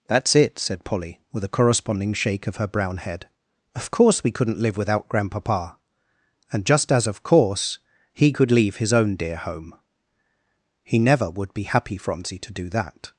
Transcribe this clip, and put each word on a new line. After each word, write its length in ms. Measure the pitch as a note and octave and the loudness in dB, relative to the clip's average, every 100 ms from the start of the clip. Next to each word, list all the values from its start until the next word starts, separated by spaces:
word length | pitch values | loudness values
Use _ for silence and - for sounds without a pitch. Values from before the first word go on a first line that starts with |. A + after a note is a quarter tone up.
| - | 0
"That's 280 | A#2+ - | 0 4
it," 240 | D3 B2+ - | 4 4 0
said 240 | - F#2 | -8 -8
Polly, 360 | - G2+ E2+ - _ | -4 -4 -6 -14 _
with 120 | A2+ | -8
a 40 | G2 | -4
corresponding 640 | - A#2+ A#2 - G2+ G2+ | 2 2 2 -2 -4 -2
shake 340 | G2+ A2 G2 - | -2 -2 -2 -6
of 100 | - | -6
her 100 | G#2 | -4
brown 300 | G#2 F#2+ F#2 | -2 -4 -6
head, 300 | G2+ E2+ - _ _ _ _ | -8 -10 -12 _ _ _ _
"of 160 | C3 - | -12 -8
course 320 | - A#3 - | 4 4 6
we 80 | B2 | 0
couldn't 280 | - A2+ G2 | 0 -2 0
live 180 | A2+ G2+ | -2 0
without 320 | G2 G#2+ - | 0 -2 0
Grandpapa; 680 | A2 G2+ G#2 - G2+ E2+ - _ _ _ _ _ _ _ | -2 0 -4 -2 -2 -4 -14 _ _ _ _ _ _ _
and 140 | A2 | -6
just 260 | F#2+ D3 - | 0 0 2
as 160 | C3 A2+ | 0 0
'of 160 | G2+ | -6
course' 560 | - E3+ G#2 G2+ - - _ _ _ | 4 4 4 -2 -6 -8 _ _ _
he 200 | - D3 | 2 2
could 200 | C3+ B2+ | 4 4
leave 260 | A#2+ G#2 - | 4 4 0
his 140 | G#2+ | 0
own 240 | A#2 G#2+ F#2 | 2 2 -2
dear 220 | E2 E2 | -6 -6
home. 380 | - E2 E2 - _ _ _ _ _ _ _ _ _ _ | -8 -10 -14 -20 _ _ _ _ _ _ _ _ _ _
He 140 | _ A#2+ | _ 2
never 320 | A#2 C#3 F#2+ | 4 2 0
would 240 | F#2 G2 | -4 -8
be 100 | - | -8
happy, 320 | G2 B2 - F#2+ | -2 -2 -2 -8
Phronsie, 440 | - E2 F2+ F#2+ | -6 -8 -10 -12
to 120 | - | -12
do 160 | F#2+ F2+ | -10 -6
that." 380 | A2+ G2+ _ - | -6 -6 _ -20